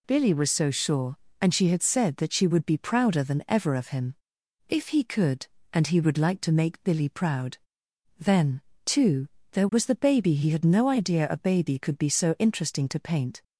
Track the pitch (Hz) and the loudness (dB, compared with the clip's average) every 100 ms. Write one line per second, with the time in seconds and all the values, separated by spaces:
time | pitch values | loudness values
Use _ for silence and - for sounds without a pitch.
0 | - 277 254 147 147 - 147 135 - 143 | 0 0 2 2 0 0 -2 -2 -2 -2
1 | 127 143 - _ 190 - 180 175 - 262 | -2 -10 -20 _ 0 2 0 0 0 0
2 | 208 139 160 - 185 170 - 156 - 240 | -2 -2 -4 0 2 0 0 -4 0 0
3 | 247 151 139 143 - 220 160 131 - 135 | 2 0 -2 -4 -2 -2 0 -4 -4 -6
4 | 123 - _ _ _ _ _ 320 - 311 | -6 -8 _ _ _ _ _ -4 0 -2
5 | 254 - 160 131 - - - 170 151 175 | -2 0 0 -2 -10 -20 -4 -2 2 2
6 | 156 147 160 190 - 160 165 - - 160 | 2 0 -2 -2 0 0 0 -2 -2 -2
7 | 143 - 170 131 127 - _ _ _ _ | -2 -2 -4 -4 -6 -12 _ _ _ _
8 | _ _ - 190 147 131 - - - 285 | _ _ 2 2 2 -2 -10 -10 -2 2
9 | 240 135 143 - - - 196 226 - 233 | 2 2 -4 -14 -8 -2 0 0 0 0
10 | 285 277 185 147 151 160 165 196 262 262 | 2 2 2 2 0 2 4 4 2 0
11 | 175 170 151 160 190 185 156 135 - 143 | 0 0 0 -2 0 0 0 -2 -4 -2
12 | 147 - 165 160 220 - 156 - 135 151 | -2 0 0 2 0 0 -6 -4 -4 -4
13 | - 165 127 - _ | -4 -4 -4 -8 _